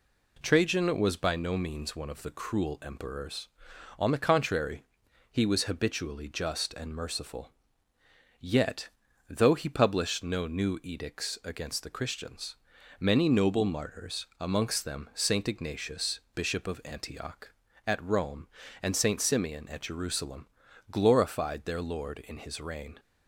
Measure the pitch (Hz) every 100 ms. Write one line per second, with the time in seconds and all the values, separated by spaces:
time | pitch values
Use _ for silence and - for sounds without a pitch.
0 | _ _ _ - - 156 175 185 175 151
1 | 101 87 92 85 85 92 87 76 73 80
2 | 73 71 - - - 110 80 73 73 69
3 | 65 71 67 - - _ - - - -
4 | 104 143 - 160 - 87 71 73 _ _
5 | _ _ _ - 107 98 - 85 110 -
6 | 82 73 76 - 82 76 - - 80 78
7 | 85 - - 62 - _ _ _ _ _
8 | _ _ _ _ 90 120 - - - _
9 | _ _ _ - 113 165 143 - 110 98
10 | 85 - 87 90 82 87 98 90 92 80
11 | 73 - - - - 80 78 - - -
12 | 127 - - - - - _ - - -
13 | 95 113 170 113 98 107 104 76 73 -
14 | - - - _ 87 98 113 - - 71
15 | - - - 104 110 101 78 71 - 76
16 | - - _ - 85 92 - 85 78 76
17 | - 73 - - - _ _ _ - 107
18 | 87 104 73 71 76 - - - 92 98
19 | 104 95 - 127 82 76 73 73 - 82
20 | 90 - 71 67 - _ _ - - 104
21 | 107 127 - - 76 76 - 85 85 82
22 | 71 - - 78 - - 78 78 73 76
23 | _ _